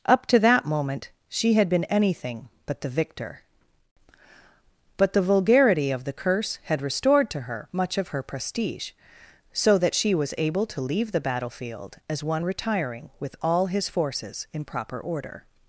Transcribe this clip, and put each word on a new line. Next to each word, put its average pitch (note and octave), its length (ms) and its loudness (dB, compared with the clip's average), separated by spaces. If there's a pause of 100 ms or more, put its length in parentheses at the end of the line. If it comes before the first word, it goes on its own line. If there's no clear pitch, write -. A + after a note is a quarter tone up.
Up A#3+ 220 4
to A#3+ 120 6
that A#3 260 4
moment C#3+ 460 -4 (180)
she A3+ 240 2
had G#3 160 4
been E3+ 160 2
anything D#3+ 640 -2 (160)
but - 160 -6
the C#3+ 80 -6
victor; - 540 -6 (1500)
but F#3+ 160 4
the G3+ 80 4
vulgarity F#3+ 720 4
of B2+ 140 -4
the C#3 80 -6
curse - 500 -2
had D3+ 180 -2
restored C4 480 2
to D3 120 -6
her A#2 300 -8
much F#3 260 -2
of F#3+ 120 -4
her C3+ 140 -4
prestige, - 680 -6 (600)
so G#3 240 4
that F3 180 2
she G3+ 200 2
was D3 220 0
able D#3+ 280 0
to E3 160 -8
leave F#3+ 300 -2
the E3 100 0
battlefield B2 760 -6 (120)
as D3+ 140 -4
one D#3+ 220 -2
retiring E3+ 680 -4 (100)
with C#3 220 -8
all E3+ 240 2
his F#3+ 240 -2
forces C#3 640 -4
in D3+ 100 -6
proper B2 360 -6
order. - 440 -8 (240)